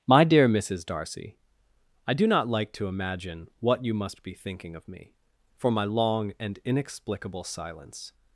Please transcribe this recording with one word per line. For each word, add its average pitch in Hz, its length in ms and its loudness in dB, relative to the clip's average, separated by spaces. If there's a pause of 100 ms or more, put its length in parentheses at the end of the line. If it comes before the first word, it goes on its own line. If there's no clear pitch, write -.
"My 135 160 10
dear 156 240 8
Missus 101 360 0
Darcy, - 540 -8 (680)
"I 131 80 2
do 190 100 2
not 180 220 2
like 107 260 0
to 104 140 -4
imagine 92 600 -6 (120)
what 123 260 2
you 113 80 0
must 101 300 -6
be 92 100 -12
thinking 90 420 -10
of 80 120 -16
me, - 260 -18 (420)
for - 140 -2
my 107 140 2
long 110 560 0
and 104 260 -6
inexplicable 104 760 -4
silence. 82 680 -12 (240)